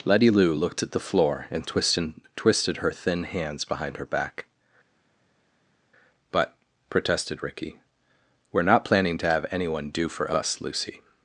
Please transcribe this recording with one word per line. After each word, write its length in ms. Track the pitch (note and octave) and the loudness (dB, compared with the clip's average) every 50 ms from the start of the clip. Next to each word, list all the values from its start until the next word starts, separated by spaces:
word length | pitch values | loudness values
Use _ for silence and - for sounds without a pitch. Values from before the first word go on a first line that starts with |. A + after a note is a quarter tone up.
| _ | _
Letty 280 | E2 G2 A2 A#2+ A#2 | 4 6 6 8 6
Lou 260 | G#2 G2+ F#2 E2+ | 8 6 6 4
looked 300 | D#2 D2 F2 E2 - - | 4 0 -2 -2 -2 -6
at 80 | - - | -6 -4
the 100 | - G2 | -4 -6
floor 460 | - - - F#2 E2 D2 C#2 C2+ - - | -6 0 2 4 4 4 2 -4 -8 -6
and 160 | - - - | -6 -6 -6
twisted 480 | - - - - - - F2 E2+ D#2 D#2 - _ _ _ | -2 -4 -2 0 0 0 -2 -2 -4 -6 -12 _ _ _
twisted 440 | - - A2+ G#2 - - - D#2+ - | 2 2 2 2 2 -2 -4 -4 -2
her 140 | - E2 | -4 -4
thin 300 | D#2 - - F#2 F2 F2 | -4 -2 -4 -2 -2 -2
hands 420 | F2 - - F#2 D#2+ D2+ D2 C#2+ - | -4 -6 -6 -6 -6 -6 -6 -10 -6
behind 320 | - D#2 D2 D#2 C#2+ C#2+ | -6 -6 -6 -6 -8 -8
her 80 | C#2+ C#2 | -10 -8
back. 400 | - C#2+ C#2+ D2 D2 _ - - _ _ _ _ _ _ _ _ _ _ _ _ _ _ _ _ _ _ _ _ _ _ _ _ _ _ _ _ _ _ _ _ _ _ _ _ _ | -4 -4 -4 -4 -4 _ -14 -16 _ _ _ _ _ _ _ _ _ _ _ _ _ _ _ _ _ _ _ _ _ _ _ _ _ _ _ _ _ _ _ _ _ _ _ _ _
"But," 220 | - F2+ D2+ - _ _ _ _ _ _ _ _ | 0 0 0 0 _ _ _ _ _ _ _ _
protested 560 | - G2 - - F2 D#2+ - - D#2+ - - | 0 0 2 2 -2 -2 -2 -8 -8 -6 -8
Ricky, 320 | C#2+ - - - - - - _ _ _ _ _ _ _ _ _ _ _ _ _ _ | -10 -8 -8 -10 -10 -12 -16 _ _ _ _ _ _ _ _ _ _ _ _ _ _
"we're 120 | - G2 F2 | 0 0 4
not 200 | F#2 A2 A#2+ - | 4 4 4 4
planning 320 | - G#2+ G2 F#2 F2 E2+ | 4 2 4 4 2 -2
to 120 | D#2+ - E2+ | -2 0 0
have 160 | E2 D#2 D2+ - | 0 0 0 -4
anyone 380 | F#2+ F#2 F2+ E2 D#2+ D2+ D2 D2 | -4 -4 -2 -2 -4 -4 -6 -6
do 180 | D2 D#2+ E2+ | -4 -4 -4
for 240 | D#2 - - - - | -4 -2 -6 -4 -2
us, 280 | D#2 D2+ - - - - | -2 -2 -2 -2 -6 -6
Lucy." 420 | - C#2 - - - - - - _ _ _ _ | -8 -8 -6 -6 -8 -8 -12 -16 _ _ _ _